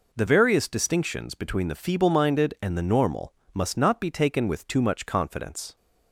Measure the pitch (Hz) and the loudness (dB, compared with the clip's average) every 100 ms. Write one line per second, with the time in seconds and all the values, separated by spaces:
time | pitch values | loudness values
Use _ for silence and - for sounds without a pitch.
0 | _ - 101 160 240 180 - 113 - 170 | _ -4 4 6 6 2 0 -4 0 -2
1 | 160 - 57 - - 95 87 73 - 180 | -2 -8 -10 -10 -4 -2 -2 -4 -4 2
2 | 180 160 147 143 151 - 98 87 87 117 | 2 4 2 2 0 -2 -4 -2 2 2
3 | 113 58 50 _ _ 95 90 - 156 240 | 2 -2 -10 _ _ -4 -4 0 0 0
4 | 175 - 147 135 113 76 - 135 113 - | -6 0 0 0 -2 -4 -2 0 2 0
5 | - 98 80 85 - - - _ _ _ | -2 -2 -2 -6 -10 -10 -14 _ _ _
6 | _ | _